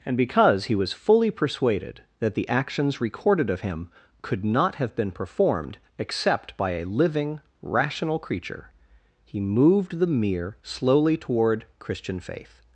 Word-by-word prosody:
And 130 -2 -2
because 130 - +5
he 110 - 0
was 95 -2 -1
fully 220 0 +4
persuaded 150 -8 -2 0.2
that - - -1
the - - -2
actions 140 +2 -1
recorded 195 - +1
of 90 -1 -2
him 85 -3 -6 0.3
could 95 - -5
not 130 - +2
have 125 -6 -4
been 110 -4 -2
performed - - -1 0.2
except - - -2
by 95 -2 -1
a 85 -1 -5
living 150 - 0 0.2
rational 160 +1 -1
creature, - - -8 0.5
he 105 - -8
moved 165 - +3
the 185 - +3
mere 100 - -1
slowly 150 +5 +3
toward 115 -6 0
Christian 95 -1 -7
faith. 90 -7 -14
125 Hz, 145 wpm, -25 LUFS, 100-155 Hz, 0.5 s, because